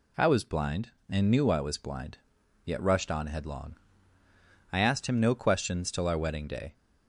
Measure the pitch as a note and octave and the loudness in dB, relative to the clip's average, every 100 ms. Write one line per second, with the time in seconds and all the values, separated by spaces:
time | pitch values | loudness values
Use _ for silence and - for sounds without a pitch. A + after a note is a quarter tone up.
0 | _ - D3 B2+ - D#2+ D2 D#2+ A#2 _ | _ 0 4 4 2 -2 0 -2 -6 _
1 | - F#2+ G2+ B2+ C3+ D#2+ C#2+ - C#2+ C2+ | -4 2 4 4 4 2 -2 -6 -8 -8
2 | C#2 - _ _ _ _ - E2 F#2 F#2+ | -10 -14 _ _ _ _ -6 -2 2 2
3 | - D#2 D2+ D#2 D2 C2+ D2 - _ _ | 2 -4 -2 -6 -6 -8 -10 -16 _ _
4 | _ _ _ _ _ _ _ F#2 A2 C3+ | _ _ _ _ _ _ _ 2 2 2
5 | - A#2+ A2+ B2 - F#2+ - F2+ F2 - | -2 2 2 2 2 2 0 -4 -4 -2
6 | F2 E2 D#2+ D#2 D2 C#2+ E2 _ _ _ | 0 0 -2 -4 -6 -8 -10 _ _ _